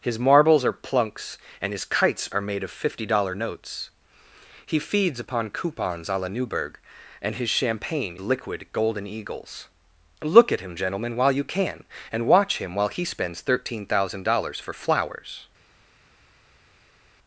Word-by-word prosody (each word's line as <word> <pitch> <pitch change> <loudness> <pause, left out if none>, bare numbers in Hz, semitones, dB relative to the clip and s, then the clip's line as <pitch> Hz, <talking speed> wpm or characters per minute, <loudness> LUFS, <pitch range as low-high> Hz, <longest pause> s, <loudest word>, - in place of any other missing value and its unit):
His 120 -2 -2
marbles 145 +3 +7
are - - +3
plunks 120 -5 -2 0.2
and - - -2
his - - -4
kites - - +2
are 100 - 0
made 100 0 -4
of - - -7
fifty 110 - -4
dollar 100 -4 +1
notes. 115 +3 -6 0.7
He 155 - 0
feeds 180 - 0
upon 115 -3 -3
coupons 90 - -4
a 95 - +1
la 95 -1 -3
Newburgh, 120 +5 -4 0.4
and 105 +1 -3
his 120 -2 -1
champagne 115 - -1
liquid 130 +7 -3
golden 110 -2 -1
eagles. 105 +1 -10 0.5
Look 230 +10 +8
at - - -1
him, 90 -3 -10
gentlemen, 100 +6 -3
while 135 +2 +5
you 140 +1 -1
can, 190 +4 -3 0.3
and 115 +1 -2
watch 200 +1 +6
him 90 +1 -7
while 105 0 +2
he 175 - -4
spends 85 - -4
thirteen 115 -2 -1
thousand 95 0 -1
dollars - - 0
for - - -8
flowers!" - - -3
115 Hz, 155 wpm, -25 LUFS, 100-135 Hz, 0.7 s, Look